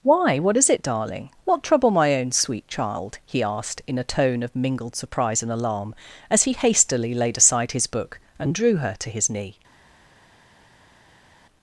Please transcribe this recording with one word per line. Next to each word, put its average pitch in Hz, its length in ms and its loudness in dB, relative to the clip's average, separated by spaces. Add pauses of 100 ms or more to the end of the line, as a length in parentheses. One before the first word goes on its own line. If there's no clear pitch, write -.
"Why, 262 360 4
what 196 180 2
is 277 100 4
it, - 140 2
darling? 110 480 -4 (160)
what 359 160 2
trouble 262 300 4
my 151 240 4
own 127 160 -2
sweet - 380 -2
child?" 104 540 -6
he 127 200 -2
asked, 107 420 -6
in 123 140 -4
a 123 40 -4
tone 127 380 0
of 120 140 -8
mingled 127 400 -2
surprise 117 480 -2
and 117 80 -4
alarm, 110 420 -4 (340)
as - 140 2
he 135 120 0
hastily 123 600 0
laid 120 240 -2
aside 120 360 2
his 127 120 0
book - 340 -8 (200)
and 151 160 -2
drew 220 220 2
her 110 200 -4
to - 140 -10
his 107 180 -2
knee. 101 280 -8 (2000)